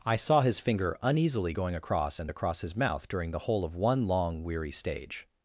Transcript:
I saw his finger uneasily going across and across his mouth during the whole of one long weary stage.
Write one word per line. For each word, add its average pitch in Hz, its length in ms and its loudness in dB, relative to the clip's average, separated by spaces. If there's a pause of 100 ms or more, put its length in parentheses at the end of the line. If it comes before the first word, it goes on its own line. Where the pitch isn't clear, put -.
I 113 120 2
saw 147 260 4
his 127 180 4
finger 95 440 0
uneasily 131 500 2
going 90 240 -2
across 80 460 -2
and 78 100 -4
across 85 320 -2
his 87 160 -6
mouth 113 320 -2
during 85 240 -2
the 80 160 -4
whole 104 160 2
of 82 120 -4
one 117 320 2
long 85 360 0
weary 80 280 -4
stage. - 540 -6 (200)